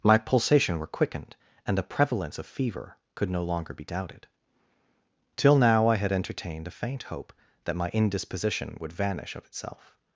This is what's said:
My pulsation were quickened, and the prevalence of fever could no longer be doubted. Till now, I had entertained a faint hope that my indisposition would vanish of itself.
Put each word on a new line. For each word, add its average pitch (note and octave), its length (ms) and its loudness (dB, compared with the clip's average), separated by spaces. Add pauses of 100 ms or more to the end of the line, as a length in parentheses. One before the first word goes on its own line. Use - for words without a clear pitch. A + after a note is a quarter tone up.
My A2 140 8
pulsation B2 600 2
were D#2 80 -6
quickened, - 480 -4 (300)
and G2 120 2
the F#2 60 0
prevalence G#2 560 -2
of - 60 -8
fever A2 520 -6 (180)
could F#2+ 140 -2
no F2+ 140 0
longer E2+ 300 -4
be D2+ 100 -12
doubted. F2 440 -8 (1080)
Till C#3+ 220 6
now, A2+ 300 6
I A2+ 80 4
had G2 160 0
entertained F2+ 560 -4
a F2 40 -8
faint B2+ 320 -8
hope - 300 -10 (320)
that D#2+ 100 -4
my F2 140 -2
indisposition F#2+ 880 -2
would D#2+ 140 -8
vanish G2 420 -4
of - 100 -14
itself. - 500 -14 (200)